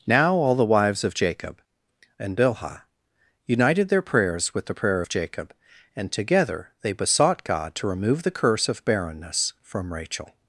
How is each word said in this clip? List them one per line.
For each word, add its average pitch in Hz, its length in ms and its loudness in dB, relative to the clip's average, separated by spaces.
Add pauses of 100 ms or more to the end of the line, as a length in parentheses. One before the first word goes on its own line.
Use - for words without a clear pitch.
Now 147 280 6
all 139 200 4
the 127 100 4
wives 104 380 4
of 95 100 -2
Jacob, 80 480 -2 (580)
And 98 160 -6
Bilhah, 107 460 -2 (640)
united 143 420 2
their 190 140 2
prayers 90 520 0
with 101 120 -4
the 95 80 -8
prayer 95 280 0
of 85 100 -4
Jacob, 82 440 -6 (420)
and 98 160 -8
together 107 600 -2 (100)
they 104 120 -2
besought 147 500 0
God 80 320 -4
to - 120 -4
remove 104 360 0
the 185 80 -2
curse 110 380 0
of - 160 -6
barrenness 85 760 -4
from 90 320 -8
Rachel. 80 420 -10 (140)